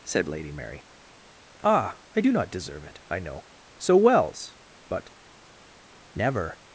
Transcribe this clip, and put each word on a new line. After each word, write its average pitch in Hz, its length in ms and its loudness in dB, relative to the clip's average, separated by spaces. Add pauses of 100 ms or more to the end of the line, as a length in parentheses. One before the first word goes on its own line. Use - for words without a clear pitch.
said 90 240 -2
Lady 78 240 -8
Mary. 62 340 -12 (760)
"Ah, 139 360 2 (160)
I 220 60 2
do 247 140 4
not 110 180 0
deserve 76 340 -10
it, - 160 -20 (100)
I 87 80 -2
know 76 260 -10 (340)
so - 180 4
wells! 202 600 4 (320)
But" - 220 -6 (1040)
"Never!" 107 440 -2 (160)